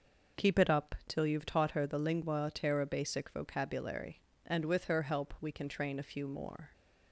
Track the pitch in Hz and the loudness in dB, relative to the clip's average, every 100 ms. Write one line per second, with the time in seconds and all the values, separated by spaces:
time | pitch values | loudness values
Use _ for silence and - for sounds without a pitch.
0 | _ - _ - 202 190 185 151 - - | _ -20 _ 2 4 6 6 6 2 -8
1 | - - 156 151 - 165 156 156 143 147 | -4 0 2 0 0 2 2 2 0 0
2 | 151 165 160 151 151 - 147 147 143 143 | 0 0 0 0 -2 -2 0 2 0 -2
3 | 143 131 - 139 143 - 135 131 - - | -2 -4 -6 -8 -4 -4 -2 -2 -4 -6
4 | - - _ _ - 170 156 180 - 160 | -8 -12 _ _ -2 -2 2 0 2 0
5 | 143 147 143 - 156 - 143 - 143 139 | 2 -2 -2 -6 -8 -6 -8 -4 -4 -4
6 | 135 - 139 143 143 - 151 - _ _ | -6 -6 -6 -6 -8 -10 -16 -20 _ _
7 | _ | _